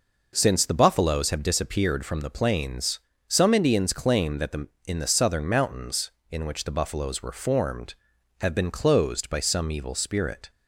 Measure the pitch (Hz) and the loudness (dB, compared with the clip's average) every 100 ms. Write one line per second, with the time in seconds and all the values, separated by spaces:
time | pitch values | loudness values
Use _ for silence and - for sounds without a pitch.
0 | _ _ _ - 110 92 - 78 165 - | _ _ _ 2 4 4 0 4 4 6
1 | 82 73 71 80 73 - - - 95 69 | 2 2 0 -2 -2 -2 -2 0 0 -2
2 | 67 80 69 - 117 90 67 62 - - | -4 -6 -6 -2 0 0 -2 -4 -6 -6
3 | _ _ _ - 190 226 151 107 92 - | _ _ _ 4 4 6 4 4 2 0
4 | 127 120 78 73 76 76 71 _ - 85 | 2 2 2 -2 -4 -4 -8 _ -6 -4
5 | 71 - 117 85 76 123 135 123 120 - | 0 2 2 0 0 0 0 -4 -6 -6
6 | - _ _ 82 78 73 - 76 76 80 | -6 _ _ -6 -6 -6 -4 -2 -2 -4
7 | 69 67 62 - - 131 76 60 60 - | -4 -6 -8 -6 0 0 0 -6 -12 -18
8 | _ _ _ _ 92 82 90 - 151 139 | _ _ _ _ -2 0 -2 0 4 4
9 | 71 60 - 76 - 92 80 76 64 65 | 2 -4 -4 -4 0 0 -2 -4 -6 -6
10 | - 101 76 - - _ | -4 -2 -2 -6 -18 _